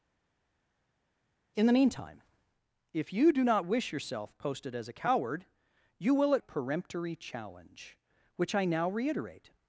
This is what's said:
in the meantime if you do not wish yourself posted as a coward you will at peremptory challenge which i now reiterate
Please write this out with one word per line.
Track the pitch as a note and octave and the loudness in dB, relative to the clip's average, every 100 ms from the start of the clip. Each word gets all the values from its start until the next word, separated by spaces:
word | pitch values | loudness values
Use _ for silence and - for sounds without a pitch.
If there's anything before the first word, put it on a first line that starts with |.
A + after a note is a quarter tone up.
| _ _ _ _ _ _ _ _ _ _ _ _ _ _ _ | _ _ _ _ _ _ _ _ _ _ _ _ _ _ _
in | - A3+ | 2 4
the | |
meantime | B3 C4+ - D#2+ D#2 _ _ _ _ _ _ _ | 6 4 2 -12 -16 _ _ _ _ _ _ _
if | D#3+ C#3+ | -6 -4
you | G3 D#4+ | 4 4
do | C#4+ | 4
not | B3 G#3+ | 2 2
wish | F3 A#3+ - | 2 -2 -2
yourself | D3 - A#2 G#2 _ | -8 -6 -8 -8 _
posted | D3 C3+ C3+ | -6 -4 -8
as | A#2+ A#2 | -8 -10
a | |
coward | - D#3 B3+ A#2+ D#3+ - _ _ _ _ _ | -4 0 0 0 -6 -10 _ _ _ _ _
you | F#3+ | 2
will | C#4 C#4+ | 4 4
at | C4 | 2
peremptory | _ - B2+ D#3 - F3 E3+ D#3+ | _ -6 -2 -4 -4 -8 -6 -8
challenge | - A#2+ G#2+ F2+ F2 - - _ _ _ _ - | -10 -10 -10 -14 -20 -20 -20 _ _ _ _ -6
which | F3 | 0
i | G#3 | 0
now | F#3 D#3+ F3 | 0 0 0
reiterate | G#3 C4+ B3+ G#2 E2+ - _ | -2 -4 -4 -8 -14 -20 _